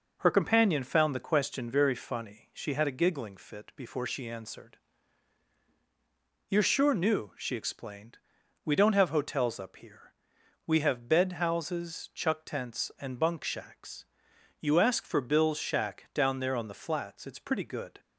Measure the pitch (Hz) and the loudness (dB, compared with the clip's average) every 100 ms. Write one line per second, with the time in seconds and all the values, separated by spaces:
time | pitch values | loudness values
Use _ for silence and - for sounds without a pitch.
0 | _ _ 175 196 160 226 220 147 127 160 | _ _ 4 4 4 4 4 2 2 2
1 | 156 127 - 151 131 - 120 135 143 120 | 2 0 0 0 0 -6 -2 2 2 0
2 | - 120 110 104 _ - - 135 151 131 | -4 -6 -6 -16 _ -8 -4 0 -2 2
3 | 175 151 107 95 - 104 - - 123 135 | 0 0 -8 -10 -14 -14 -14 -14 -8 -6
4 | 123 - 117 117 113 - 113 - _ _ | -6 -6 -6 -8 -10 -14 -16 -20 _ _
5 | _ _ _ _ _ _ _ _ _ _ | _ _ _ _ _ _ _ _ _ _
6 | _ _ _ _ _ 196 - - 285 220 | _ _ _ _ _ 2 4 2 2 2
7 | 190 185 104 - - 117 - - 113 101 | 2 0 -2 -10 -6 -4 -6 -8 -12 -12
8 | 113 - _ _ _ _ - 147 208 202 | -16 -20 _ _ _ _ -2 4 6 6
9 | 170 151 - 143 123 - 95 - 113 101 | 4 2 0 0 0 -2 -12 -14 -20 -20
10 | - _ _ _ _ _ - 160 147 120 | -20 _ _ _ _ _ 0 2 2 0
11 | 120 160 190 160 170 170 160 175 170 - | 2 4 4 0 0 0 -2 -6 -6 -10
12 | - - 165 156 - 143 123 - - - | -14 -2 -2 -2 -4 -6 -6 -6 -8 -8
13 | 135 123 160 170 - - - - - - | -8 0 0 0 -6 -8 -10 -18 -16 -18
14 | _ _ _ _ _ _ 147 156 233 233 | _ _ _ _ _ _ 2 4 4 0
15 | - 139 123 151 156 151 - 139 107 - | -2 -2 2 2 2 0 -2 -2 -2 -8
16 | - - 135 131 131 127 107 101 - 151 | -8 0 0 0 -2 -2 -4 -10 -4 -4
17 | 101 - 139 - - 220 120 120 92 - | -4 -12 -14 -14 -4 -4 -4 -6 -8 -14
18 | _ | _